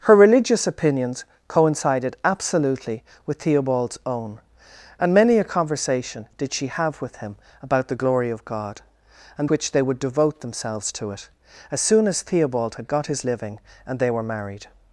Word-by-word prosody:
Her 215 Hz, -, +11 dB
religious 230 Hz, +2 st, +7 dB
opinions 130 Hz, -6 st, -1 dB, 0.2 s
coincided 145 Hz, -5 st, +2 dB
absolutely 135 Hz, -, 0 dB, 0.2 s
with 150 Hz, 0 st, -5 dB
Theobald's 130 Hz, -5 st, 0 dB
own, 115 Hz, -4 st, -7 dB, 0.6 s
and 180 Hz, 0 st, +2 dB
many 225 Hz, +4 st, +7 dB
a 210 Hz, -, +4 dB
conversation 135 Hz, -, -2 dB
did 140 Hz, -2 st, -3 dB
she 135 Hz, -, -3 dB
have 155 Hz, 0 st, -3 dB
with 130 Hz, -, -10 dB
him 105 Hz, -2 st, -11 dB, 0.3 s
about 130 Hz, -1 st, 0 dB
the 130 Hz, -, -4 dB
glory 125 Hz, -1 st, 0 dB
of 115 Hz, -1 st, -8 dB
God, 105 Hz, -3 st, -8 dB, 0.6 s
and 145 Hz, -, -1 dB
which 155 Hz, -1 st, 0 dB
they 145 Hz, -, +4 dB
would 135 Hz, -1 st, -1 dB
devote 150 Hz, +3 st, 0 dB
themselves 110 Hz, -3 st, -6 dB
to 105 Hz, -2 st, -7 dB
it, 100 Hz, -, -13 dB, 0.4 s
as -, -, 0 dB
soon 220 Hz, 0 st, +5 dB
as 185 Hz, -5 st, 0 dB
Theobald 125 Hz, -, -1 dB
had 115 Hz, -, -12 dB
got 145 Hz, 0 st, -2 dB
his 145 Hz, -4 st, -4 dB
living 110 Hz, -4 st, -5 dB, 0.3 s
and 130 Hz, 0 st, -7 dB
they 125 Hz, -2 st, +2 dB
were 115 Hz, -1 st, -2 dB
married. 105 Hz, -2 st, -8 dB
130 Hz, 170 wpm, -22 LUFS, 115-155 Hz, 0.6 s, Her